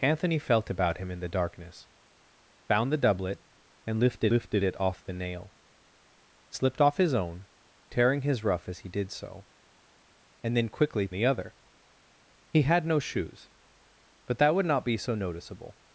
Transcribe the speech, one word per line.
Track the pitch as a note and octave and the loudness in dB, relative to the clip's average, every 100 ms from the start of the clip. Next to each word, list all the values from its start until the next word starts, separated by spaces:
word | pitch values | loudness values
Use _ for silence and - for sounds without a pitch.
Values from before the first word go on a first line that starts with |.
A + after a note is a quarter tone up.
Anthony | C3 D#3 F3 E3 | 2 0 0 -2
felt | - A2+ - | 2 2 2
about | F#2+ F2 E2 | 0 0 0
him | F#2 | -6
in | F2+ | -6
the | F2 | -4
darkness, | F#2 F2 - F2+ - - _ _ _ _ _ _ _ - | -2 -2 -4 -18 -18 -20 _ _ _ _ _ _ _ 0
found | G#2 B2+ | 0 2
the | D3 | 2
doublet | B2+ F#2 F#2 G2+ _ _ _ _ | 2 2 -2 -6 _ _ _ _
and | - A2 | -4 2
lifted | B2 - G#2+ | 2 4 2
lifted | A#2 - G#2 | 2 2 0
it | F#2+ - | 0 0
off | F#2+ F#2 | -2 -2
the | - | -10
nail; | F#2 F2+ F2 F#2+ _ _ _ _ _ _ _ _ _ _ | -8 -6 -8 -14 _ _ _ _ _ _ _ _ _ _
slipped | - C3 - | -2 -2 4
off | C#3+ | 2
his | - F3+ | 4 2
own, | A#2+ F2 E2+ G2 _ _ _ _ | 2 -2 -8 -16 _ _ _ _
tearing | B2 B2 C#3+ | 2 2 2
his | C#3 B2 | 0 0
ruff | G#2+ F2+ - | 0 0 -2
as | F2+ | -10
he | F#2+ | -6
did | G2 G2 | -4 -4
so; | - G2 F#2+ F#2 _ _ _ _ _ _ _ _ _ | -8 -12 -14 -20 _ _ _ _ _ _ _ _ _
and | A#2 | 0
then | A#2+ A#2 | 0 0
quickly | - D3+ A2 G2 | 0 0 2 -2
the | F#2+ | 0
other. | A#2+ C3 F2+ _ _ _ _ _ _ _ _ _ _ | 0 0 -6 _ _ _ _ _ _ _ _ _ _
He | D#3 | 0
had | C3+ E3+ | 2 2
no | D#3 D#3 | 2 0
shoes; | - G#2 E2 - - _ _ _ _ _ _ _ - | 0 -4 -6 -10 -20 _ _ _ _ _ _ _ -8
but | A#2+ | 2
that | D3 | 2
would | F3+ | 4
not | F3 C3+ | 2 0
be | B2 A2+ | 0 -2
so | - | -2
noticeable. | A2 F#2 E2 - - E2 - _ | -2 -4 -6 -12 -16 -16 -18 _